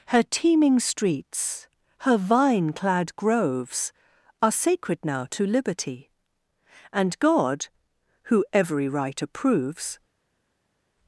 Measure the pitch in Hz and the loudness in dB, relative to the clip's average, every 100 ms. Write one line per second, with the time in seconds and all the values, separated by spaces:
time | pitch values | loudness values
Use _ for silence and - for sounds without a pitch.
0 | - 240 233 - 330 320 294 254 - - | 2 2 2 0 4 6 6 4 0 -2
1 | 202 139 - - - - - _ _ _ | -2 -2 -6 -8 -6 -8 -16 _ _ _
2 | 269 233 185 233 277 220 160 151 196 180 | 0 0 2 2 4 2 0 -2 -2 -2
3 | 170 - 208 233 165 127 123 - - _ | -2 -4 -2 0 0 -4 -6 -8 -8 _
4 | _ _ _ _ 220 - 339 359 - 170 | _ _ _ _ 0 2 0 -2 -2 -4
5 | 156 135 127 - 196 247 240 175 - 127 | -4 -6 -6 -4 0 0 -2 -8 -10 -12
6 | - _ _ _ _ _ _ - - 202 | -18 _ _ _ _ _ _ -20 -8 -2
7 | 190 - 302 330 131 143 - _ _ _ | -2 2 2 4 2 -2 -8 _ _ _
8 | _ _ - 220 - 208 175 147 139 143 | _ _ 0 0 2 0 0 -2 -2 -2
9 | 135 - - - 269 202 127 165 - - | -6 -6 -10 -2 0 0 -2 -8 -12 -12
10 | _ _ _ _ _ _ _ _ _ _ | _ _ _ _ _ _ _ _ _ _